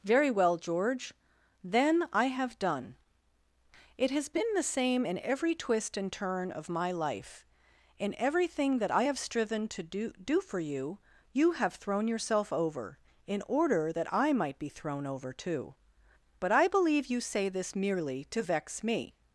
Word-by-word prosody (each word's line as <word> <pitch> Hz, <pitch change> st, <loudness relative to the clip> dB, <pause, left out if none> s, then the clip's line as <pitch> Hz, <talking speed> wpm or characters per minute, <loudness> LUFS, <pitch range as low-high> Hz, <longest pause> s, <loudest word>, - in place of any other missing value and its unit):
"Very 260 Hz, +7 st, +6 dB
well, 180 Hz, -6 st, +4 dB
George; 185 Hz, +10 st, -2 dB, 0.5 s
then 295 Hz, -, +4 dB
I 215 Hz, +4 st, +4 dB
have 260 Hz, -1 st, -2 dB
done. 155 Hz, -10 st, -2 dB, 1.0 s
It 260 Hz, +2 st, +3 dB
has 290 Hz, +1 st, -1 dB
been 445 Hz, +8 st, 0 dB
the 350 Hz, -, +2 dB
same 255 Hz, -4 st, +2 dB
in 180 Hz, +2 st, -2 dB
every 275 Hz, +7 st, 0 dB
twist 230 Hz, -9 st, -1 dB
and 195 Hz, -2 st, -3 dB
turn 185 Hz, -1 st, -3 dB
of 155 Hz, +2 st, -10 dB
my 175 Hz, +1 st, -1 dB
life. 155 Hz, -5 st, -5 dB, 0.5 s
In 205 Hz, 0 st, -2 dB
everything 285 Hz, 0 st, +2 dB
that 200 Hz, -4 st, 0 dB
I -, -, +4 dB
have 270 Hz, +2 st, +1 dB
striven 225 Hz, -3 st, -1 dB
to 190 Hz, -, -7 dB
do 200 Hz, +7 st, -6 dB
do 275 Hz, -, 0 dB
for 215 Hz, -, -5 dB
you, 145 Hz, +4 st, -5 dB, 0.3 s
you 310 Hz, +7 st, +5 dB
have 185 Hz, -, 0 dB
thrown 200 Hz, +3 st, -1 dB
yourself 215 Hz, -2 st, 0 dB
over, 160 Hz, -3 st, -2 dB, 0.3 s
in 205 Hz, 0 st, -2 dB
order 210 Hz, -, +2 dB
that 165 Hz, 0 st, -3 dB
I 285 Hz, +3 st, +4 dB
might 145 Hz, -, 0 dB
be 150 Hz, -, -7 dB
thrown 140 Hz, -1 st, -6 dB
over 135 Hz, -1 st, -7 dB
too. 160 Hz, +5 st, -6 dB, 0.6 s
But 180 Hz, -, 0 dB
I 320 Hz, +7 st, +8 dB
believe 325 Hz, -8 st, +4 dB
you 245 Hz, -1 st, -1 dB
say 205 Hz, -3 st, 0 dB
this 185 Hz, -1 st, -4 dB
merely 175 Hz, -9 st, -2 dB
to 230 Hz, +5 st, -2 dB
vex 160 Hz, -1 st, -3 dB
me." 225 Hz, 0 st, -2 dB
210 Hz, 170 wpm, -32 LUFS, 175-265 Hz, 1.0 s, I